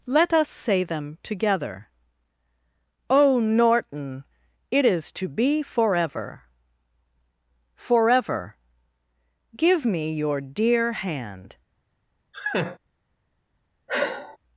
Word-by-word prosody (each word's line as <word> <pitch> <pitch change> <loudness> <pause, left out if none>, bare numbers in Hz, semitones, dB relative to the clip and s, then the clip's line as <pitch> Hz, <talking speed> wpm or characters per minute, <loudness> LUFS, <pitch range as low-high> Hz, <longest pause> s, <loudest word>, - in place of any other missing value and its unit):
"Let 310 +7 +3
us 315 -2 +4
say 195 -6 +1
them 155 -3 -7
together. 190 - -3 1.2
Oh, 270 -1 +6
Norton, 220 - +1 0.4
it 275 +1 +3
is 175 -9 +1
to 190 - -4
be 275 - 0
forever!" 195 - -1 1.3
"Forever. 230 - +1 1.0
Give 330 -1 +3
me 160 -8 -1
your 150 -2 -2
dear 230 - +1
hand. 120 - -7
210 Hz, 75 wpm, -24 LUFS, 150-245 Hz, 1.3 s, Oh